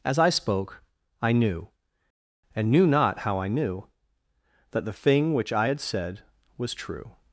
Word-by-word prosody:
As 130 +3 -1
I 165 +1 +6
spoke, 105 - -2 0.4
I 115 -1 +2
knew, 110 -8 +1 0.9
and 110 +1 0
knew 175 +7 +7
not 150 -1 +3
how 100 -4 -2
I 95 - -4
knew, 95 -3 -3 0.8
that - - -3
the 110 - -6
thing 145 +7 +3
which 140 - -1
I 110 0 +2
had 140 +4 -1
said 90 -1 -5 0.4
was 120 -1 -4
true. - - -10
115 Hz, 165 wpm, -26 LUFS, 100-140 Hz, 0.9 s, knew